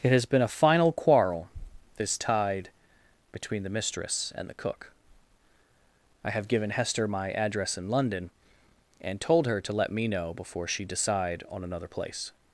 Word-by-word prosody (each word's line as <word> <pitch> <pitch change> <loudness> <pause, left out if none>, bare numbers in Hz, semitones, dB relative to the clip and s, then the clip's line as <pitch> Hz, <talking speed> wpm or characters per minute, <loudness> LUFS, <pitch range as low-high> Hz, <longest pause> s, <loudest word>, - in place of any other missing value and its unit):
It 130 - +5
has 125 -2 +6
been 135 +1 +4
a 120 - +4
final 165 +7 +6
quarrel 90 - +4 0.5
this - - 0
tide 100 -4 0 0.6
between 105 -2 -6
the 95 - -7
mistress 110 +2 -2
and - - -8
the - - -13
cook. - - -8 1.3
I - - -3
have 105 -2 -3
given 105 -3 +1
Hester 115 0 0
my 95 -2 -3
address 105 -3 -1
in 90 +2 -8
London, 105 -9 0 0.7
and 95 +2 -6
told 165 -2 +4
her 110 -4 0
to 105 - -5
let 105 - 0
me 110 +2 -1
know 85 -5 -3
before 85 -1 -8
she 100 - -1
decide 90 -2 -1
on 95 -3 -8
another 90 -1 -8
place. - - -7
105 Hz, 170 wpm, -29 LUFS, 95-115 Hz, 1.3 s, has